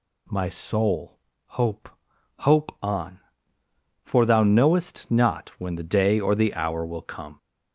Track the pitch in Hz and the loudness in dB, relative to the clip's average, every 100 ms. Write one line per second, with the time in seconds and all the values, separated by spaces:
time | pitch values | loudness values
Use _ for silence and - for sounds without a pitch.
0 | _ _ _ 98 92 - - 110 110 85 | _ _ _ -4 -4 -6 -4 0 0 0
1 | - _ _ _ _ - 120 104 - _ | -6 _ _ _ _ -2 -2 -4 -18 _
2 | _ _ _ _ 143 156 151 _ 104 98 | _ _ _ _ 2 2 0 _ -4 -4
3 | 85 92 _ _ _ _ _ _ _ _ | -6 -16 _ _ _ _ _ _ _ _
4 | - 127 113 113 104 107 143 175 - - | -2 0 4 4 4 4 4 2 -4 -16
5 | - 120 120 82 - _ 90 85 82 98 | -2 0 2 -2 -16 _ -8 -8 -2 2
6 | 98 107 98 104 110 - 80 82 82 82 | 2 2 0 0 0 0 -4 -4 -6 -8
7 | - - 76 73 _ _ _ | -10 -14 -14 -16 _ _ _